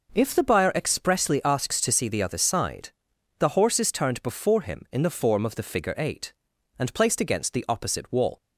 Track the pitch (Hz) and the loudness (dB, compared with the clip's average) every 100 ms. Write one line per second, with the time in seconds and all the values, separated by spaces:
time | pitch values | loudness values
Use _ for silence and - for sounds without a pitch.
0 | _ - 269 - 269 208 185 - - - | _ 0 2 2 4 4 4 0 -2 -2
1 | - 185 - 143 143 139 - - - - | 0 0 2 0 2 0 -2 -4 0 0
2 | 117 104 92 85 - 185 95 52 - _ | 0 -2 -2 0 0 0 -2 -6 -16 _
3 | _ _ _ _ 156 185 226 - - - | _ _ _ _ 0 4 2 2 -2 -2
4 | 139 120 120 - - 220 - 76 - 127 | -2 -2 -6 -2 2 2 0 -12 -4 0
5 | 165 - 120 104 110 - - 95 - 82 | 0 2 2 4 2 -4 -4 -4 -4 -4
6 | 147 82 - _ _ _ _ - 123 - | -4 -6 -14 _ _ _ _ -6 -6 0
7 | 226 - 196 90 - 123 - 117 98 - | 0 0 -2 -2 -2 -4 -4 -4 -4 -6
8 | - 123 113 - _ | -4 -2 -2 -4 _